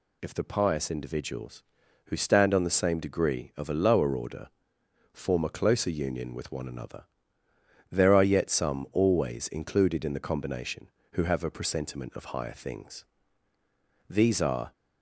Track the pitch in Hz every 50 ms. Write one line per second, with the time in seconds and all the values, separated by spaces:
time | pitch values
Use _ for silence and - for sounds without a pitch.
0 | _ _ _ _ - - - - - - - 104 101 98 82 76 - - 82 76
1 | 65 65 78 78 71 - 67 57 55 - - - _ _ _ _ _ _ _ _
2 | _ - - 78 - - 110 101 101 98 98 92 90 87 - - - 87 85 82
3 | 76 71 69 82 82 76 65 62 65 69 _ - 73 73 76 76 90 110 117 98
4 | 76 69 67 62 58 58 - - - - _ _ _ _ _ _ _ _ _ _
5 | _ _ _ - - - 92 85 80 76 - - - 104 117 - - 95 82 73
6 | 69 67 64 62 62 62 60 60 62 - 67 65 64 64 62 60 55 52 - 50
7 | - _ _ _ _ _ _ _ _ _ _ _ _ _ _ _ _ _ 92 95
8 | 92 95 101 98 98 95 98 95 - - - - 87 76 69 69 67 - - 87
9 | 95 95 92 82 71 62 58 58 - - - 80 78 - - 101 98 90 82 73
10 | 71 73 71 69 - - 82 73 69 69 67 62 62 - - - - - _ _
11 | _ _ - - 85 87 87 78 87 78 - - 85 - - 80 73 69 - 69
12 | 65 58 - 60 - - - 65 58 57 55 - - 67 58 50 50 - - -
13 | _ _ _ _ _ _ _ _ _ _ _ _ _ _ _ _ _ _ _ _
14 | _ _ 85 101 113 117 104 90 85 69 64 62 57 - _ _ _ _ _ _